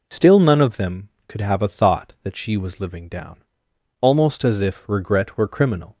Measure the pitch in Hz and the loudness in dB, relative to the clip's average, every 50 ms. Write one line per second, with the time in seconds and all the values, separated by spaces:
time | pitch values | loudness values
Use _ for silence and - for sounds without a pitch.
0 | _ _ - - - 175 196 202 180 156 147 147 143 120 - - 98 90 90 92 | _ _ -4 2 4 6 6 6 6 4 4 4 2 0 0 -4 -6 -6 -6 -10
1 | 104 _ _ _ _ - - 107 101 101 98 95 104 101 - - 110 98 85 - | -14 _ _ _ _ -14 -8 -6 -4 -2 -2 -2 -2 -6 -2 2 2 2 2 0
2 | - _ _ _ _ 101 - - - 113 107 101 95 92 87 - 98 90 92 87 | -6 _ _ _ _ -12 -12 -10 -6 -6 -4 -4 -4 -8 -8 -10 -10 -10 -10 -14
3 | 85 87 - 90 78 73 - _ _ _ _ _ _ _ _ _ _ _ _ _ | -16 -14 -14 -14 -14 -14 -20 _ _ _ _ _ _ _ _ _ _ _ _ _
4 | 127 127 139 151 156 151 - - - 123 107 101 98 95 92 - _ - 104 98 | 2 2 4 4 2 0 0 0 -2 -2 0 0 -2 -4 -4 -8 _ -6 -6 -6
5 | 92 - 104 95 98 - - - 107 98 - - 143 135 104 87 80 - - _ | -2 0 0 0 0 -2 -4 -4 -4 -4 0 -2 -2 -2 -2 -6 -10 -16 -20 _